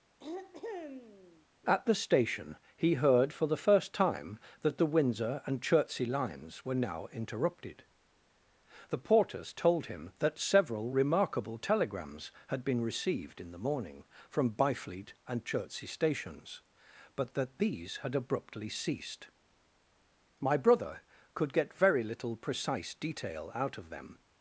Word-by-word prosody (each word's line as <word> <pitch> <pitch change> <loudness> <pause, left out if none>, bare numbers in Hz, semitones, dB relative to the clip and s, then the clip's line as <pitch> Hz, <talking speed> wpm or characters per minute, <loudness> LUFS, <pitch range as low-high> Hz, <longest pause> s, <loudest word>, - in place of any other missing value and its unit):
At 195 +4 +3
the 225 - +6
station 110 - +1 0.2
he 165 +1 +4
heard 135 -1 +5
for 160 - 0
the 155 0 -1
first 200 -1 +5
time 175 - 0 0.2
that 155 -1 +1
the 165 - +4
Windsor 130 -4 +1
and 135 -3 -2
Chertsey 150 -5 +3
lines 120 - -4
were 130 0 -3
now 125 -1 -2
interrupted. 135 +9 -5 1.1
The - - -1
porters 220 -3 +3
told 170 -3 +3
him - - -11
that 155 0 +1
several 125 - +3
remarkable 135 - +1
telegrams 95 - -2 0.2
had 125 - -4
been 125 -3 +1
received 115 -2 -3
in 85 -1 -12
the 85 - -14
morning 115 - -4 0.2
from 115 -4 0
Byfleet 110 -8 -1
and 120 -2 -4
Chertsey - - -4
stations, 155 -3 -3 0.5
but 135 -2 -4
that 130 +3 -3
these 100 - -2
had 135 0 -5
abruptly 125 -5 -4
ceased. - - -5 1.1
My 145 - +3
brother 235 +4 +4 0.3
could - - -1
get - - +1
very 190 -9 +5
little 115 +1 -6
precise - - -3
detail - - -7
out - - -3
of - - -13
them. - - -13
135 Hz, 135 wpm, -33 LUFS, 115-160 Hz, 1.1 s, the